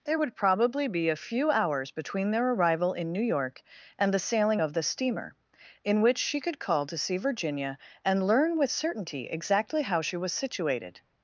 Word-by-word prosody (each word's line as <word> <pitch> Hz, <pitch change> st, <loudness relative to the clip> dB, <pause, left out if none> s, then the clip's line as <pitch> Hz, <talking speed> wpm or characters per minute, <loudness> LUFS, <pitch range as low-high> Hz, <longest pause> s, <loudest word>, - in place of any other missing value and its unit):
There 310 Hz, +1 st, 0 dB
would 305 Hz, -6 st, -1 dB
probably 235 Hz, +8 st, +2 dB
be 170 Hz, -7 st, 0 dB
a 155 Hz, -1 st, -2 dB
few 270 Hz, -, +1 dB
hours 140 Hz, -, 0 dB
between 195 Hz, +6 st, -3 dB
their 240 Hz, +3 st, +2 dB
arrival 180 Hz, -4 st, +2 dB
in 170 Hz, -1 st, -4 dB
New 190 Hz, +5 st, -2 dB
York 140 Hz, -, -1 dB, 0.4 s
and 200 Hz, -1 st, +2 dB
the 195 Hz, -2 st, +1 dB
sailing 215 Hz, -3 st, +2 dB
of 155 Hz, -2 st, -1 dB
the 165 Hz, -, 0 dB
steamer, 255 Hz, +7 st, -2 dB, 0.5 s
in 210 Hz, +1 st, +2 dB
which 245 Hz, +2 st, +5 dB
she 290 Hz, -, 0 dB
could 325 Hz, 0 st, -4 dB
call 145 Hz, -, 0 dB
to 160 Hz, +3 st, -6 dB
see 180 Hz, +5 st, 0 dB
Virginia 150 Hz, -, -3 dB, 0.3 s
and 190 Hz, 0 st, +2 dB
learn 305 Hz, +10 st, +4 dB
with 280 Hz, -4 st, +2 dB
certainty 190 Hz, -, -3 dB
exactly 205 Hz, -, 0 dB
how 175 Hz, -10 st, 0 dB
she 170 Hz, +3 st, -3 dB
was 180 Hz, 0 st, -2 dB
situated. 145 Hz, -, -3 dB
195 Hz, 190 wpm, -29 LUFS, 165-245 Hz, 0.5 s, which